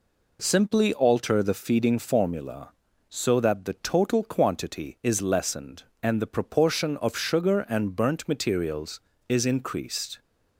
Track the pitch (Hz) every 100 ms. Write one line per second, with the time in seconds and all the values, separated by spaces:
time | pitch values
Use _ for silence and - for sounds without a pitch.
0 | _ _ _ _ - 185 202 220 214 -
1 | 127 120 - 107 101 98 - 117 117 120
2 | - 123 90 85 67 65 - _ _ _
3 | _ - - 123 113 101 95 92 - 170
4 | 202 226 208 - 120 85 82 - 71 -
5 | 123 104 98 92 - - 69 - _ _
6 | 113 110 107 - 98 - 160 - 156 147
7 | 117 - - 160 180 196 - 110 101 92
8 | 117 160 - 147 - 92 82 76 78 -
9 | _ _ - 123 123 127 131 87 65 -
10 | - - _ _ _